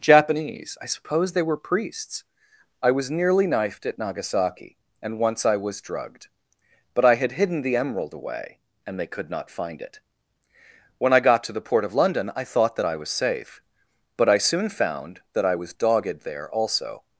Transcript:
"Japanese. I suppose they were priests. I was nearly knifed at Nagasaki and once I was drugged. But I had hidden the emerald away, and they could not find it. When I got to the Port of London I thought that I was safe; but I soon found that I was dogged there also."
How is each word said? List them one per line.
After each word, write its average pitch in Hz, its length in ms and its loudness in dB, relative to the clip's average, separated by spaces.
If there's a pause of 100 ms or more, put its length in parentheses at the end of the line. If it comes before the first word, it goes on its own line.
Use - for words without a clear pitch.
"Japanese. 151 800 4
I - 60 -12
suppose 170 480 -4
they 180 80 2
were 160 160 0
priests. - 680 -6 (580)
I 127 80 4
was 131 200 0
nearly 180 360 2
knifed 110 380 -2
at 127 140 -6
Nagasaki 95 800 -4 (240)
and 110 180 -8
once 113 240 0
I 107 140 4
was 101 240 -6
drugged. - 460 -10 (680)
But 120 100 4
I 120 120 8
had 123 160 -2
hidden 170 300 -2
the 127 140 -2
emerald 107 360 -4
away, 60 480 -10 (260)
and 95 140 -8
they 85 60 -4
could 82 240 -10
not 80 200 -8
find 85 300 -8
it. - 200 -14 (1000)
When 131 160 4
I 127 60 8
got 120 240 6
to 110 100 -10
the 107 80 -6
Port 107 240 0
of 92 80 -8
London 135 400 0
I 131 100 -6
thought 117 320 0
that 101 100 0
I 82 120 -2
was 78 140 -10
safe; - 540 -6 (540)
but 113 120 4
I 104 80 6
soon 190 320 -2
found 82 520 -6 (120)
that 98 120 0
I 90 100 2
was 87 180 -6
dogged 110 540 0
there 73 260 -10
also." 85 540 -4 (140)